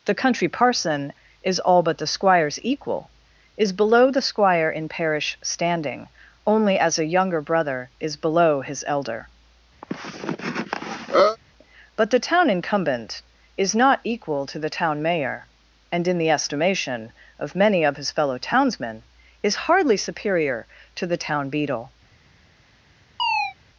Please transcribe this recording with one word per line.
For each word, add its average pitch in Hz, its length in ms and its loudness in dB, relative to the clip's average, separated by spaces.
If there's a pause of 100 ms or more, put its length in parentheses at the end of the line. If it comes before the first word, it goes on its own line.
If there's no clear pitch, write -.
The - 160 0
country 240 260 2
parson 156 640 0 (300)
is 185 160 0
all 180 240 6
but 165 160 0
the 156 80 -4
squire's 170 560 2
equal, 214 480 -4 (440)
is 196 180 0
below 226 360 6
the 269 120 0
squire 175 500 2
in 156 180 -6
parish 156 540 -2
standing 147 640 -4 (360)
only 208 360 2
as 165 180 2
a 165 80 0
younger 180 340 0
brother 147 600 -2
is 151 180 -6
below 156 440 2
his 143 260 -10
elder; 123 420 -4 (2750)
but 214 140 2
the 247 100 4
town 330 300 2
incumbent 156 720 -2 (340)
is 196 180 0
not 262 300 4
equal 156 440 -4
to - 100 -10
the 151 120 -4
town 151 300 -2
mayor, 143 480 -2 (420)
and 175 160 0
in 180 120 2
the 160 120 2
estimation 143 840 -2 (240)
of 143 180 -6
many 190 280 2
of 143 120 0
his 143 160 -8
fellow 139 240 -2
townsmen 123 640 -2 (400)
is 208 220 -2
hardly 311 320 4
superior 160 720 -4 (280)
to 190 100 -4
the 170 100 -2
town 147 320 -4
beadle. 135 460 -4 (1800)